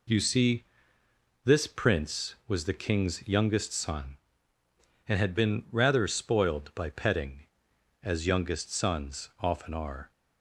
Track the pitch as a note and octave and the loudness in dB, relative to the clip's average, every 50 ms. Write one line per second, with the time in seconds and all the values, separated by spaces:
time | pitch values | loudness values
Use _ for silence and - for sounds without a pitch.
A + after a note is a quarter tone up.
0 | _ - A#2 G2+ G2+ - - C3 B2 B2 A#2+ A#2+ _ _ _ _ _ _ _ _ | _ 2 2 2 2 2 2 2 2 2 2 -2 _ _ _ _ _ _ _ _
1 | _ _ _ _ _ _ _ _ _ A#2+ D3 D3+ - - - - - B2 G2 D#2 | _ _ _ _ _ _ _ _ _ 4 4 4 4 -6 -8 0 2 4 4 4
2 | D2+ D2+ - - - - - _ _ - G#2 F2 D#2+ G2 F2 - - - G#2+ G2+ | 0 -4 -6 -8 -8 -10 -12 _ _ -4 -4 -2 -2 -4 -4 -4 -2 0 0 2
3 | F#2+ F2+ E2 - - - G2 G2+ A2 G#2+ G#2 G2+ - - - - - - D#2 D2 | 2 0 -2 -6 -4 0 2 2 4 4 2 0 -2 -4 -8 -6 -6 -4 -6 -6
4 | C#2 C2+ C#2 _ _ _ _ _ _ _ _ _ _ _ _ _ _ _ _ _ | -8 -10 -14 _ _ _ _ _ _ _ _ _ _ _ _ _ _ _ _ _
5 | _ - G#2+ F#2 G#2+ F#2+ F2 A2 A2+ G#2+ G#2 G#2+ - - - A2+ A#2+ C#3 C#3 B2+ | _ -2 0 0 0 0 2 2 2 2 2 -2 -6 -4 0 2 4 4 4 2
6 | G#2 - - - - - A#2+ G#2+ G2 F2 D2+ D2 D2 - _ - E2+ D2+ - - | 2 0 -2 -6 -2 0 2 4 4 2 2 -2 -6 -8 _ -6 -6 -6 -8 -2
7 | - A2 F#2+ E2+ C#2+ C2+ C2+ C#2+ - _ _ _ _ _ _ _ _ _ _ _ | 0 0 0 0 -2 -6 -10 -14 -20 _ _ _ _ _ _ _ _ _ _ _
8 | - G#2 F2 E2 D#2+ F2+ F#2 F#2 F2 D#2 E2 - - - - - - G2 F2 D2+ | -4 -4 -4 0 0 2 2 2 0 -2 -4 -6 -6 -8 -6 -2 -2 -2 -2 -2
9 | C#2+ C#2 C#2+ - - - _ _ - F2 E2+ - - - D#2+ D#2+ D#2 D2 C2+ C#2 | -4 -8 -10 -12 -14 -16 _ _ -2 -2 -2 -2 -6 -8 -8 -6 -6 -8 -10 -12
10 | D2 _ _ _ _ _ _ _ | -14 _ _ _ _ _ _ _